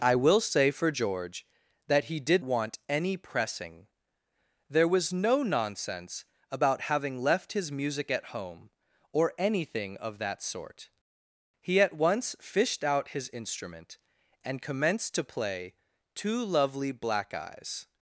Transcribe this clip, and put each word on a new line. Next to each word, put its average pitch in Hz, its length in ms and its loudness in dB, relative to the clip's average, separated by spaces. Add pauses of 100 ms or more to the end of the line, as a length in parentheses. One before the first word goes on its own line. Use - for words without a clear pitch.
I 127 140 6
will 156 260 6
say 139 300 4
for 160 200 0
George 95 580 -4 (400)
that 143 180 2
he 160 140 -6
did 151 260 2
want 117 460 -2
any 170 280 0
pressing. 92 720 -6 (840)
There 160 180 4
was 180 260 2
no 233 300 4
nonsense 104 840 -4 (240)
about 135 320 2
having 139 400 -2
left 156 300 2
his 180 200 -4
music 143 380 -4
at 131 160 -2
home, 95 440 -10 (420)
or 160 260 2
anything 151 600 -2
of 107 200 -8
that 101 240 -4
sort. - 480 -10 (680)
He 185 200 2
at 190 140 6
once 170 460 0
fished - 440 0
out 143 260 0
his 131 240 -6
instrument, 90 640 -10 (460)
and 131 180 -6
commenced 151 540 -2
to 160 80 0
play 95 500 -4 (420)
"Two 226 280 -2
Lovely 139 480 2
Black 110 420 -2
Eyes." - 520 -10 (220)